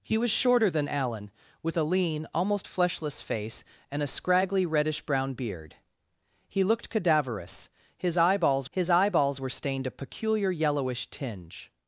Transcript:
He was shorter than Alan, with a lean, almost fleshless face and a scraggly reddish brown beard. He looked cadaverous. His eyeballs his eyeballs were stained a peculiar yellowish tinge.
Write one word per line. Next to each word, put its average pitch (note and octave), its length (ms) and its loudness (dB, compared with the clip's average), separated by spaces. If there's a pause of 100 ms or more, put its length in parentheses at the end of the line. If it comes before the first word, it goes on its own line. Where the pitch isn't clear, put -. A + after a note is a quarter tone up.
He A3 160 0
was A3+ 140 2
shorter A#3+ 380 4
than D3 180 0
Alan, B2 440 -2 (320)
with D#3+ 140 -2
a D#3+ 60 2
lean, D#3+ 500 0
almost G3+ 340 0
fleshless F3 560 -2
face A2 440 -6 (260)
and D3 120 -2
a C#3+ 40 0
scraggly F#3 580 0
reddish D3+ 380 0
brown C3+ 320 -2
beard. F#2 420 -6 (720)
He F#3+ 160 0
looked A3 240 0
cadaverous. C#3+ 800 -2 (280)
His E3+ 200 -2
eyeballs E3 540 2
his F3 200 0
eyeballs E3 520 2
were C3 80 -2
stained C3+ 380 -4
a B2+ 40 -2
peculiar G#3+ 600 -2
yellowish D3 580 0
tinge. F#2+ 600 -8 (160)